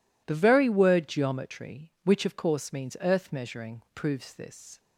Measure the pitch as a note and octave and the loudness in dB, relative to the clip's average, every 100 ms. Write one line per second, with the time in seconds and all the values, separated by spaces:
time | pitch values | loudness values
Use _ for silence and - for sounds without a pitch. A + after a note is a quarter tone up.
0 | _ _ - D#3 G#3 C4 C4 G3 F#3 F3+ | _ _ -8 2 6 6 4 4 6 4
1 | D3+ - C3+ C3 C3 - - A2 D#3+ _ | 2 -2 -2 -2 -8 -14 -14 -16 -18 _
2 | F3 G3+ G3 - F3+ D3 - C#3 C3 - | 0 2 0 -4 -2 -2 -4 -10 -10 -6
3 | F3+ F#3 - C#3 A#2+ A#2+ A2+ A#2 _ - | 0 0 -2 -8 -8 -10 -12 -14 _ -6
4 | D#3 C3+ - - - - - - _ | -4 -4 -8 -16 -18 -18 -20 -20 _